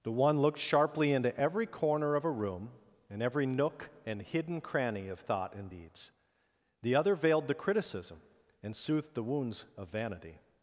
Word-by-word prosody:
The 115 Hz, -, -4 dB
one 140 Hz, +5 st, +4 dB
looked 150 Hz, +1 st, +3 dB
sharply 150 Hz, 0 st, +4 dB
into 125 Hz, -3 st, +2 dB
every 185 Hz, +12 st, +1 dB
corner 150 Hz, -6 st, +1 dB
of 145 Hz, +2 st, 0 dB
a 165 Hz, -, +2 dB
room 105 Hz, -, -5 dB, 0.4 s
and 100 Hz, +2 st, -8 dB
every 125 Hz, +4 st, +1 dB
nook 140 Hz, +4 st, -1 dB, 0.2 s
and 110 Hz, -2 st, -6 dB
hidden 165 Hz, +6 st, -3 dB
cranny 110 Hz, -10 st, -2 dB
of 95 Hz, -1 st, -9 dB
thought 95 Hz, 0 st, -3 dB
and 100 Hz, -2 st, -12 dB
deeds; 85 Hz, -3 st, -15 dB, 0.7 s
the 120 Hz, +3 st, +2 dB
other 200 Hz, +8 st, +5 dB
veiled 160 Hz, -2 st, +3 dB
the 145 Hz, -, +1 dB
criticism 100 Hz, -, -2 dB, 0.4 s
and 105 Hz, +1 st, -8 dB
soothed 155 Hz, +7 st, -2 dB
the 120 Hz, -, -3 dB
wounds 125 Hz, -2 st, -4 dB
of 100 Hz, -2 st, -12 dB
vanity. 90 Hz, -6 st, -7 dB
135 Hz, 175 wpm, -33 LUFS, 105-150 Hz, 0.7 s, other